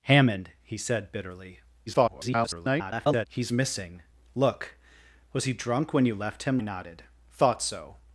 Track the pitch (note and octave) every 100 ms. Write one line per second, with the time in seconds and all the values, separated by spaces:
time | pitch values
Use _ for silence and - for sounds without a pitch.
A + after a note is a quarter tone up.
0 | - C#3 C3 G2 F2+ _ _ G#2+ - A#2
1 | G2 G#2 F#2+ F2+ F#2 F#2 _ _ - C#3
2 | A#2 - A#2 A#2+ A#2 E2+ E2+ C3+ F#2+ A2+
3 | C#3+ A#2+ G#2 - A2+ A#2+ C3+ - F2+ F2
4 | - _ _ A#2+ C3 G#2 - - _ -
5 | - _ _ C3+ C3 B2 A#2+ A#2+ D#3 D3
6 | B2+ G2+ G#2 - C#3+ C3 G#2 F#2+ E2+ E2
7 | - _ _ - C3+ A2+ - G2 C#2+ -
8 | _